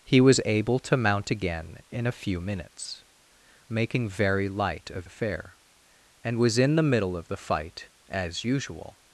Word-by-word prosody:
He 130 -2 +7
was 130 -1 +9
able 110 +4 +2
to 150 +3 +2
mount 105 -3 +1
again 85 -9 -4
in 120 -1 -4
a 120 - +2
few 95 -7 -5
minutes, 95 0 -8 0.6
making 115 +1 -1
very 100 0 +1
light 100 -4 -3
of - - -10
affair; - - -6 0.7
and 115 0 -2
was 120 0 +4
in 135 +4 +5
the 160 - +5
middle 110 - +2
of 85 - -10
the - - -6
fight, - - -5 0.2
as 90 +1 -4
usual. 130 +3 -4
110 Hz, 165 wpm, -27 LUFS, 95-125 Hz, 0.7 s, was